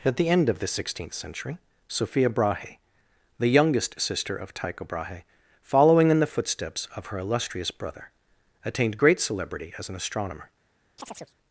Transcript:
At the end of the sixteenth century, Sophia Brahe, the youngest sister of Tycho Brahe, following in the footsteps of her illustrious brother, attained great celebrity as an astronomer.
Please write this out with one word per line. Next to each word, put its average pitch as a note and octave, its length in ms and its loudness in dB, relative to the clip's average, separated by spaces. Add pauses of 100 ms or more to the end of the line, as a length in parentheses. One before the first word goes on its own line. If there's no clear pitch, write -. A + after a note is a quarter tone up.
At C3 140 0
the E3 120 2
end E3+ 200 4
of G#2 80 0
the G2 100 -4
sixteenth - 460 -8
century, A#2+ 460 -10 (280)
Sophia B2+ 400 0
Brahe, G#2+ 520 0 (580)
the A#2+ 120 2
youngest C#3 520 2
sister - 340 -4
of G2 160 -12
Tycho - 320 -8
Brahe, E2+ 420 -8 (380)
following D#3+ 460 6
in D#3 100 4
the D3+ 80 2
footsteps - 680 -6
of G2+ 120 -12
her G2 120 -8
illustrious F#2+ 500 -4
brother, - 400 -12 (560)
attained A2+ 320 -2
great D#3 240 4
celebrity E2+ 580 -6
as F#2 120 -12
an F#2 60 -10
astronomer. F#2 540 -8 (1000)